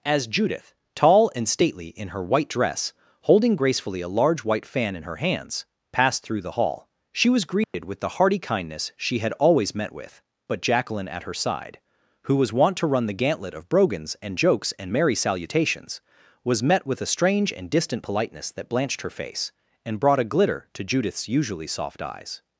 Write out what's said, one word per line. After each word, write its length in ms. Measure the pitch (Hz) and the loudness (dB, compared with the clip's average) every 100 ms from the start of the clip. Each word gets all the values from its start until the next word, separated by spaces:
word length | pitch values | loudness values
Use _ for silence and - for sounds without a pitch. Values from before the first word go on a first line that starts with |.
As 220 | 147 147 | 2 0
Judith, 480 | 117 110 208 90 - _ _ | 0 0 0 -2 -8 _ _
tall 340 | - 151 196 226 | 4 8 8 6
and 120 | 123 110 | 0 -4
stately 420 | - 170 90 82 | 2 2 0 -12
in 180 | - 98 | -10 -8
her 160 | 98 | -6
white 260 | 90 135 160 | 0 0 0
dress, 420 | 123 104 71 - _ _ _ | 0 0 0 -8 _ _ _
holding 340 | - 196 240 | 4 6 6
gracefully 460 | 185 135 131 - 92 | 4 2 0 -4 -4
a 80 | 87 | -2
large 340 | 101 143 165 | 2 2 2
white 220 | 110 110 | 0 -2
fan 300 | - 135 110 | 0 -4 -2
in 80 | 90 | -4
her 140 | 80 82 | -8 -4
hands, 500 | 170 113 64 - - _ _ | -4 -4 -6 -12 -12 _ _
passed 320 | - 131 - | 2 2 0
through 180 | - 107 | -4 -4
the 120 | 87 | -4
hall, 360 | 120 95 55 _ _ _ | -2 -2 -2 _ _ _
she 180 | - 240 | 0 2
was 160 | 254 | 2
greeted 400 | 170 196 220 87 | 0 -2 -2 -6
with 140 | 80 98 | -8 -6
the 180 | 95 - | -6 2
hearty 220 | 190 202 | 2 2
kindness 520 | - 107 80 78 - _ | -2 -4 -4 -8 -10 _
she 220 | - 120 | -4 -2
had 120 | 107 | -2
always 420 | - 156 156 101 | 2 4 4 2
met 160 | 101 104 | -4 -8
with; 280 | 71 52 - _ _ - | -10 -16 -18 _ _ -8
but 160 | 104 | -4
Jacqueline 440 | - 120 - 107 92 | 2 0 0 -6 -6
at 140 | 85 | -8
her 140 | - | -8
side, 420 | 90 123 76 53 - _ _ _ _ | -6 -4 -4 -8 -18 _ _ _ _
who 120 | - | 0
was 160 | 139 120 | 2 2
wont 260 | 113 170 180 | 4 2 4
to 100 | 160 | 0
run 180 | 131 | 0
the 80 | 113 | 0
gantlet 400 | 98 135 104 92 | 0 -2 -2 -6
of 160 | 78 80 | -10 0
brogans 460 | 175 185 90 78 - | 4 4 2 -6 -10
and 160 | 107 92 | -8 0
jokes 340 | 170 117 - - | 2 2 -2 -8
and 160 | 95 | -4
merry 240 | 120 165 107 | 0 2 2
salutations, 840 | 110 95 80 156 156 - - - _ _ _ _ | -2 -2 -2 0 0 -4 -8 -16 _ _ _ _
was 180 | 123 113 | -2 0
met 240 | 127 185 135 | 2 2 0
with 160 | 127 | -4
a 100 | 101 | -4
strange 400 | - 180 202 196 | 0 2 2 0
and 160 | - 87 | -4 0
distant 360 | 160 - 117 | 0 0 -6
politeness 500 | - 101 113 76 - | -4 -2 -4 -6 -12
that 160 | - 82 | -12 -4
blanched 320 | 117 135 - | -2 -2 -6
her 100 | 90 | -8
face, 440 | - 67 - - _ _ _ 120 | -8 -10 -8 -10 _ _ _ -8
and 120 | 107 | 0
brought 220 | 143 135 | 2 4
a 60 | 110 | 2
glitter 420 | 147 185 71 _ | 2 0 0 _
to 100 | - | -12
Judith's 420 | 95 135 104 - - | -2 0 0 -6 -2
usually 420 | 131 123 87 78 | -2 -2 -6 -8
soft 340 | - 73 - | -6 -6 -6
eyes. 400 | 73 50 - - _ | -10 -10 -14 -16 _